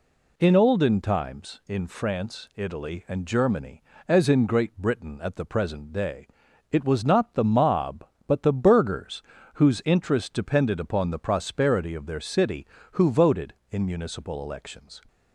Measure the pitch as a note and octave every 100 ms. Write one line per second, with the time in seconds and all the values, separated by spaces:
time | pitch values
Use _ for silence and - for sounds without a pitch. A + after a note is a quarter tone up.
0 | _ _ _ _ F3 F#3 A#3 A#3 C#3 G#2
1 | G#2+ F#2+ C2+ C#2 - - - G2+ F2 -
2 | A2+ F#2 G#2 - - - G2 E2 D2+ F2
3 | - F#2 E2+ A#2 B2+ F2+ C2 C#2+ _ -
4 | - F3 C#3 C3+ A2 A#2 A#2 - G2 A#2
5 | D#2 C#2+ F2 - E2 A2+ F2+ D2+ D2+ F#2
6 | G2 C2 - _ _ _ _ D#3 C3+ C3
7 | A#2+ G#3 A#3+ - A2 A2+ D3+ F2 C#2 -
8 | - _ - C#3+ D3+ C3+ F3+ A#3 B2 D#2
9 | - - _ - - - D3 A2+ D3+ F3
10 | - C3+ - - - C#3+ C3 F2+ D#2 G2+
11 | F2+ E2 - G2 - - C#3 A2 E2 D#2+
12 | D2 D#2 - - F3 D2+ - - - -
13 | E3+ A#2+ E3 F#2+ - _ _ G2+ F#2+ E2+
14 | E2 - D#2+ D2 C#2+ C#2 - - D2 -
15 | _ _ _